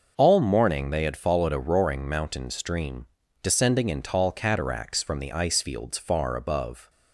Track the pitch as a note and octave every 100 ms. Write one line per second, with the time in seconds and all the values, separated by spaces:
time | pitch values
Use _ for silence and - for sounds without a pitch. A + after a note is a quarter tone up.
0 | _ - D3 G3 A2 G2+ A2+ D2 C#2 D#2
1 | D#2 C2+ F2 F2 E2 C#2+ C2 F2 F2 C2+
2 | C#2 D2+ D2+ C2+ B1 - - E2+ D2 B1+
3 | - _ _ _ - - B2 B2+ A2+ C#2
4 | - F#2 F#2 - A2 G#2+ C2 A#1 - -
5 | - D2 C#2 E2 F2 - - A#1+ A#1+ -
6 | - E2+ C2 A#1+ C2 D2 A#1+ B1 - _
7 | _